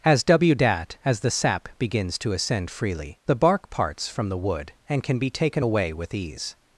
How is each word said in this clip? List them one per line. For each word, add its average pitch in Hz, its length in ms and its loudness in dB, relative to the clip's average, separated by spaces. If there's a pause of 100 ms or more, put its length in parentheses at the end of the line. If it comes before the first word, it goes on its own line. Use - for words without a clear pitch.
As 151 200 4
wdat 147 800 4
as 127 140 0
the 127 100 0
sap 104 480 -2
begins 101 400 -2
to 113 140 -4
ascend 92 400 -2
freely 80 560 -6
the 143 80 2
bark 170 340 2
parts - 400 -4
from 104 200 -4
the 92 80 -4
wood 87 340 -4 (180)
and 139 140 -2
can 127 160 -2
be 131 100 -2
taken 151 340 -2
away 104 320 0
with 85 220 -8
ease. 85 400 -8 (240)